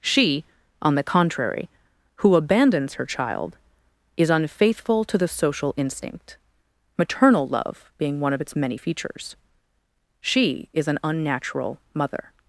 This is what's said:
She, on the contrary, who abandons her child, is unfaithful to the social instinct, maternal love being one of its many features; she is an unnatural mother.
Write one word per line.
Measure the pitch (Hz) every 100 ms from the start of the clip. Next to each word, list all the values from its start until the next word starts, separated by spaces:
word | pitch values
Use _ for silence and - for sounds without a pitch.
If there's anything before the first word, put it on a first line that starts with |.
She, | - - 208 143 - _ _ _
on | 151
the | 143
contrary, | - 180 170 - 113 - - _ _ _ _
who | - 208
abandons | 175 151 202 277 165 135
her | -
child, | 127 - 123 - 82 - _ _ _ _ _ -
is | 160
unfaithful | 160 156 - 214 220 - 220
to | 214 196
the | 175
social | - 151 - 143 -
instinct, | 135 - - - - - _ _ _ _ _ -
maternal | 175 - 269 196 135
love | 123 - - _ _
being | 147 143
one | 143
of | 135
its | -
many | 151 131
features; | 120 - 131 - - - - _ _ _ _ _ _ _ _
she | - 262 208 127 -
is | 160 151
an | 147
unnatural | 156 160 151 131 - 139 120 - _
mother. | 151 139 - - _